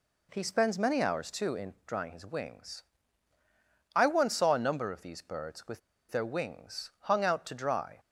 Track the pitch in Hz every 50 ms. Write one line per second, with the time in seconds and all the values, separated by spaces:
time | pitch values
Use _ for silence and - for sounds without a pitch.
0 | _ _ _ _ _ _ - 202 185 - - - 226 226 196 175 208 247 302 277
1 | 165 98 85 80 73 - - - 208 180 127 85 101 95 - _ _ - 120 101
2 | 87 82 87 85 95 101 156 156 104 67 57 50 - - - - _ _ _ _
3 | _ _ _ _ _ _ _ _ _ _ _ _ _ _ _ _ _ _ _ -
4 | 233 285 320 330 285 214 - - 180 165 147 123 117 131 156 143 123 104 90 82
5 | - 90 82 - - - 90 80 78 80 - - - - 113 - _ _ _ _
6 | _ _ - 120 113 113 135 175 151 98 73 50 - - - - - - _ _
7 | - - 202 208 202 185 165 151 - - 139 123 131 143 131 95 - - - -
8 | _ _